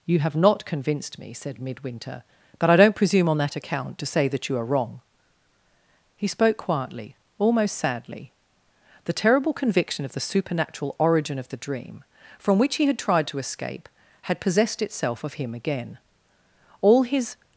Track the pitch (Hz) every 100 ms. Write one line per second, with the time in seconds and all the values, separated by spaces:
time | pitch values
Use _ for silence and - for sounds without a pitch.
0 | - 170 151 156 190 208 - 151 131 147
1 | - - 101 117 143 - 131 123 135 117
2 | - 123 _ _ _ _ 165 170 214 202
3 | 202 196 170 151 143 147 - 139 131 -
4 | 143 165 139 131 - 127 117 139 117 120
5 | _ _ _ _ _ _ _ _ _ _
6 | _ _ 202 - 226 220 - 151 127 120
7 | 107 _ _ _ 208 233 208 - 143 120
8 | - - 135 _ _ _ _ _ _ -
9 | - - 220 269 302 294 262 185 - -
10 | 139 - - 196 - 170 151 - 143 -
11 | 160 165 147 135 123 120 - 131 - -
12 | _ _ - - - 196 277 - 285 254
13 | - 175 143 139 127 - 123 - - _
14 | _ _ - 180 196 175 220 - 214 -
15 | 131 117 147 - 123 120 156 139 113 -
16 | _ _ _ _ _ _ _ _ 196 247
17 | 247 277 240 - _